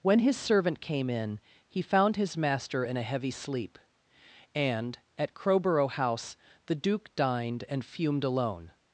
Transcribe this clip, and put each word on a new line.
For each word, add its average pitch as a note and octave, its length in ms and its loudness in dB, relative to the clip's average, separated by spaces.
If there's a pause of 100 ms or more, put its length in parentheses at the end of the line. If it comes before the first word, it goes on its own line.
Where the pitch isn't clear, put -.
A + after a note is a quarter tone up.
When G3+ 180 6
his B3 160 4
servant F#3 460 2
came C3+ 300 -2
in A2 280 -2 (280)
he F#3 160 -4
found G3+ 320 4
his G3 200 -2
master C#3 480 -2
in B2 140 -4
a A#2+ 60 -2
heavy B2+ 280 -4
sleep. B2 480 -6 (760)
And, B2 460 -2 (180)
at D3+ 180 -4
Crowborough F3 560 2
House, A#2+ 440 -2 (320)
the E3 80 0
Duke G3 400 -2
dined A#2+ 540 0
and C3+ 160 -4
fumed C#3+ 400 -2
alone. A2 460 -2 (240)